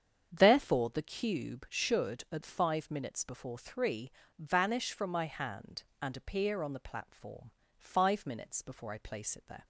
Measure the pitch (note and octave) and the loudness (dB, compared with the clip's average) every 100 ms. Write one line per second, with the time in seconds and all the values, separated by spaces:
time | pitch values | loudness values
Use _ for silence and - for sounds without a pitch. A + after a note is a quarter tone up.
0 | _ _ _ E3+ G3 G#3 - C3+ A#2 D3+ | _ _ _ 8 10 10 6 2 4 -2
1 | - - A#3 E3 A2+ B2 - - - A3 | -4 -4 -2 -2 -4 -8 -8 -4 0 2
2 | A#2+ C3 - D#3 - - E3+ D#3 - D3 | 0 -4 -8 -8 -8 0 0 0 -4 -6
3 | B2+ - - A#2+ C3 A#2+ - - B3 A2 | -6 -8 -10 -8 -10 -10 -10 -2 -2 -2
4 | - - - - D#3 F3+ G3 A#3+ - - | -8 -16 -20 -16 0 2 2 0 -4 -4
5 | F#3+ F3 D#3+ - C3 G2+ - - - _ | -2 -2 -4 -4 -6 -6 -12 -18 -18 _
6 | C#3 C3 - G3 G3+ G#3 D3 C3+ - A2+ | -6 -6 -6 -2 -2 -2 -4 -6 -8 -10
7 | - - G#2+ - A#2 _ _ _ - F#3 | -10 -16 -14 -14 -18 _ _ _ -2 4
8 | F#3+ G3+ - A2 - - - - A2 G#2+ | 4 2 -4 -8 -8 -10 -10 -12 -10 -10
9 | - G#2+ G#2+ - - - | -8 -8 -8 -10 -12 -16